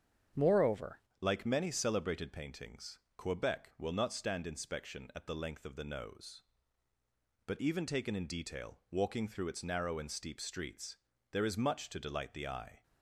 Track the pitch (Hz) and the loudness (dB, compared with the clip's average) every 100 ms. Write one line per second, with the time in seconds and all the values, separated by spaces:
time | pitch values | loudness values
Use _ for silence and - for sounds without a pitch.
0 | _ _ _ - 151 202 135 104 - - | _ _ _ 4 6 8 6 4 -4 -10
1 | _ _ 95 101 117 135 180 - 120 107 | _ _ 2 2 4 2 2 2 4 4
2 | 85 82 71 - 71 - 62 - - - | 2 -2 -4 -6 -8 -10 -12 -10 -14 -14
3 | _ - 92 90 135 - - - 80 92 | _ -6 -2 2 2 0 -6 -4 0 2
4 | 120 - 110 95 82 76 - 76 - 71 | 2 0 0 0 -2 -6 -4 -4 -4 -12
5 | 65 - - 78 80 73 76 67 73 69 | -10 -10 -4 -2 -2 -4 -10 -8 -4 -4
6 | 53 - - - _ _ _ _ _ _ | -6 -10 -16 -16 _ _ _ _ _ _
7 | _ _ _ _ - 95 139 165 156 139 | _ _ _ _ -6 0 2 2 2 0
8 | 120 101 85 85 78 69 57 - _ 90 | 0 0 0 -4 -4 -6 -8 -12 _ 2
9 | 98 120 107 - 87 - 87 87 87 80 | 2 2 -2 0 -2 -2 0 0 2 0
10 | 76 - 82 - - 92 73 - - - | -2 -6 -6 -8 -6 -4 -6 -6 -12 -12
11 | _ _ _ 101 107 101 135 - - 87 | _ _ _ 2 2 4 2 0 -4 -6
12 | 76 71 69 76 71 64 50 50 _ _ | -2 -2 -2 -4 -4 -4 -8 -16 _ _